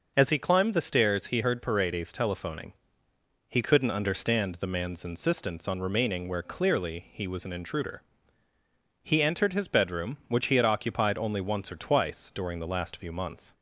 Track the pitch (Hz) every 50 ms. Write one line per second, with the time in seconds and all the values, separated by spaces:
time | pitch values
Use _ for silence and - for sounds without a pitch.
0 | _ _ _ 135 139 - 156 135 - - 175 185 196 226 202 175 - - - 131
1 | 113 104 101 98 - - 123 117 107 123 123 120 - 127 110 104 95 87 85 87
2 | 85 - - - 123 107 95 - - 85 80 80 85 - - _ _ _ _ _
3 | _ _ _ _ _ _ _ _ _ _ - 127 113 - 151 139 131 117 87 104
4 | 101 98 95 - - - 117 113 101 95 87 - - 92 92 90 90 90 90 -
5 | - 87 85 - - 165 170 - - 92 85 82 - - 92 92 95 95 98 110
6 | 127 117 92 90 90 90 90 87 85 - - - 175 190 165 107 90 82 82 85
7 | - - - - 104 92 92 87 - 95 90 87 87 - - 151 139 - 82 -
8 | _ _ _ _ _ _ _ _ _ _ _ _ _ _ _ _ _ _ _ _
9 | _ - 151 156 147 151 - - 208 202 190 202 190 - - 117 98 87 87 85
10 | 85 104 147 - - _ 120 117 - - 135 123 117 113 107 - - 117 107 -
11 | 110 104 101 - 113 107 104 101 92 95 107 101 95 - 87 80 - - 143 131
12 | 95 76 - - - - _ - 92 90 87 85 82 82 92 90 87 - - -
13 | - 85 82 87 92 82 69 - - - _ _